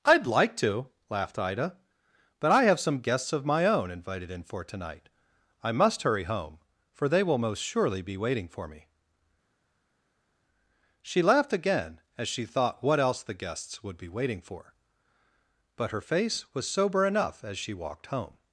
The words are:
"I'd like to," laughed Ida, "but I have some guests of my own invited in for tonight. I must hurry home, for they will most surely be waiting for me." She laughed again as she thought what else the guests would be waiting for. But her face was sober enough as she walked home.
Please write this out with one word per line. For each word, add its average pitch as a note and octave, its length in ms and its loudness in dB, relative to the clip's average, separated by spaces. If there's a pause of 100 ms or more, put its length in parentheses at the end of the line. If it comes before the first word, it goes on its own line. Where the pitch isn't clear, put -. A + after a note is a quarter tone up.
"I'd D4+ 220 8
like D3+ 320 4
to," A2+ 320 0 (220)
laughed G2 260 -4
Ida, G#2+ 400 -4 (640)
"but D#3 120 4
I B3+ 120 6
have G3 160 6
some C#3+ 220 -2
guests B2 320 0
of C#3+ 120 -2
my D#3 220 2
own C3+ 240 0
invited F2+ 400 -8
in F2+ 100 -8
for F2+ 220 -10
tonight. E2+ 460 -10 (520)
I A#2 100 -2
must E3 300 2
hurry G#2+ 220 0
home, E2 340 -6 (360)
for C#3+ 160 -2
they F3+ 120 4
will E3 160 2
most A2 220 0
surely A#2+ 420 0
be G2 140 -8
waiting G#2+ 320 -2
for F2+ 180 -8
me." D2+ 220 -16 (2250)
She - 220 0
laughed C4+ 300 4
again D3 500 -2 (160)
as A#2 100 -4
she A#2+ 160 -6
thought B2 380 0
what C#3+ 180 4
else B2+ 220 2
the G#2+ 120 -10
guests - 480 -10
would F#2+ 140 -10
be F2 120 -14
waiting A2 340 -4
for. - 320 -16 (1000)
But A2+ 160 -2
her G#2+ 100 -4
face G#3 500 -2
was C3+ 160 -6
sober G3 380 0
enough G3 360 -2
as G2+ 140 -8
she - 160 -8
walked D#2+ 340 -10
home. B2+ 300 -6 (160)